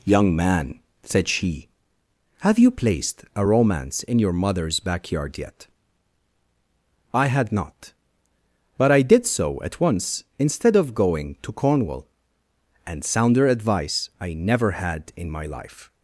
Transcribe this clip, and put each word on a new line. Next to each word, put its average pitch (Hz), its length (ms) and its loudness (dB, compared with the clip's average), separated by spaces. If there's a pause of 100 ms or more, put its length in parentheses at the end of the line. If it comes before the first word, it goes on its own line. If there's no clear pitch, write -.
'Young 101 320 4
man,' 82 440 0 (240)
said - 240 -2
she, - 420 -4 (680)
'have 214 200 2
you 240 140 8
placed 110 520 -4 (120)
a 101 100 0
romance 98 600 2
in 120 160 0
your 98 120 2
mother's 90 480 -2
backyard 82 580 -6
yet?' - 300 -14 (1500)
I 135 140 2
had 127 240 0
not, - 420 -6 (840)
but 135 140 4
I 139 100 6
did 233 240 6
so 73 360 -4
at - 180 -8
once 135 440 -2 (140)
instead 202 380 0
of 147 180 2
going 80 480 -2
to - 100 -10
Cornwall, 110 560 -2 (800)
and 80 180 -10
sounder 120 420 2
advice 107 640 -2 (120)
I 87 120 -8
never 104 380 0
had 85 440 -6
in 87 140 -10
my 78 160 -8
life. - 440 -14 (140)